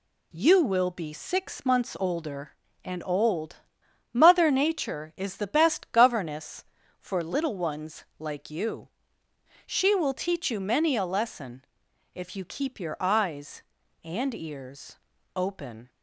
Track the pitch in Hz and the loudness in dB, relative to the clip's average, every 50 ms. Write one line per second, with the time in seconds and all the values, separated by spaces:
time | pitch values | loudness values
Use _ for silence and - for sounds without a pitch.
0 | _ _ _ _ _ _ - 160 190 302 381 381 311 208 190 185 185 180 175 - | _ _ _ _ _ _ -10 2 6 6 6 6 6 4 2 2 0 0 -2 -6
1 | 165 151 151 - - - - 381 381 - - - - 254 254 247 233 - - - | -8 -8 -8 -12 -6 -2 -2 -2 -2 -4 -16 -6 0 0 2 2 0 -2 -4 -4
2 | 196 185 175 170 151 151 143 139 147 143 _ _ _ _ _ _ _ 180 180 175 | -2 -2 -2 -2 -4 -6 -8 -8 -10 -12 _ _ _ _ _ _ _ -8 -8 -6
3 | - - 180 196 226 233 190 160 156 160 - - _ _ _ _ _ _ _ _ | -2 -2 0 2 2 2 2 0 -4 -8 -12 -20 _ _ _ _ _ _ _ _
4 | _ _ - 233 294 349 359 359 339 311 269 262 285 320 320 - - 233 170 147 | _ _ 4 8 8 8 8 8 4 4 4 2 2 0 0 -2 -4 -6 -6 -6
5 | 156 156 _ - 190 196 - - 208 196 - 294 320 330 - - - _ - 233 | -8 -10 _ -8 -8 -8 -4 -6 -6 0 4 4 4 4 2 -2 -10 _ 6 6
6 | 240 254 240 220 175 160 147 156 - - - - - _ _ _ _ _ _ _ | 6 6 6 0 -2 -2 -6 -8 -8 -12 -18 -18 -20 _ _ _ _ _ _ _
7 | _ - 196 180 165 160 185 285 320 294 208 185 175 160 147 151 151 156 - - | _ -4 -2 -2 -2 0 -2 0 0 0 -2 -2 -2 -2 -2 -4 -8 -10 -12 -16
8 | - _ _ _ 156 156 147 143 _ - 151 160 202 226 165 113 117 - _ _ | -20 _ _ _ -6 -6 -6 -6 _ -8 -6 -4 -2 -2 -4 -6 -10 -18 _ _
9 | _ _ _ _ _ _ _ _ _ _ - - _ - - - - 392 415 381 | _ _ _ _ _ _ _ _ _ _ -20 -20 _ -8 -4 0 2 2 4 4
10 | 330 277 262 - - 349 349 339 - - 233 202 190 190 226 294 320 320 269 226 | 2 0 -2 -2 -2 -2 -2 -2 -2 -4 -4 -2 0 0 0 2 2 2 2 0
11 | 190 175 185 196 233 226 - - 147 123 120 131 _ _ _ _ _ _ _ _ | 0 0 0 0 -2 -2 -6 -12 -10 -10 -10 -14 _ _ _ _ _ _ _ _
12 | _ _ _ - 180 - - 196 185 _ - - 285 254 _ - 185 156 - - | _ _ _ -10 -10 -8 -8 -10 -8 _ -6 -4 -4 -4 _ -6 -6 -6 -4 -2
13 | 180 180 202 220 208 180 151 143 147 - - - _ _ _ _ _ _ _ _ | 0 2 2 2 2 0 -4 -8 -12 -14 -18 -20 _ _ _ _ _ _ _ _
14 | - 165 165 208 269 277 233 - 160 156 147 139 131 127 139 - - - - _ | -10 -6 -4 -2 -2 -4 -4 -6 -8 -8 -8 -8 -10 -12 -14 -16 -18 -20 -20 _
15 | _ _ _ _ _ _ _ 180 180 196 196 - 156 123 113 110 120 127 _ _ | _ _ _ _ _ _ _ -2 -2 -2 -4 -6 -10 -10 -10 -12 -16 _ _ _